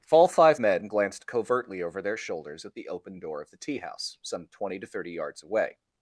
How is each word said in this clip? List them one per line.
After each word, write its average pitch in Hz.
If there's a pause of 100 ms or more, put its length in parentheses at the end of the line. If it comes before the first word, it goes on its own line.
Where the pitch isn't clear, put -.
All 165
five 160
men 104
glanced 101
covertly 117
over 87
their 101
shoulders 78
at 104
the -
open 92
door 78
of 73
the -
tea 139
house, -
some 87
twenty 98
to 110
thirty 87
yards 78
away. 92 (240)